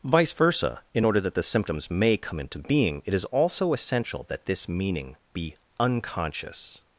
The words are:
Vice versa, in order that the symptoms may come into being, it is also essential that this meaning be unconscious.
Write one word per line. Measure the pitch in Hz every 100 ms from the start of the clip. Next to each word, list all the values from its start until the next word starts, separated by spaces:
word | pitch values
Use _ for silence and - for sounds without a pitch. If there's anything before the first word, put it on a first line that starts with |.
Vice | 135 160 165
versa, | - 165 170 65 58 _
in | 113
order | 113 104
that | 92
the | 90
symptoms | - 113 101 78 -
may | 87 113 107
come | - 82
into | 67 73
being, | 73 147 101 73
it | -
is | 95 -
also | 127 170 - 180
essential | 139 - 123 113 71 -
that | - -
this | 95 -
meaning | 87 95 82 65 65 _
be | 87 80 - _ -
unconscious. | 123 120 - - 80 - - - - - _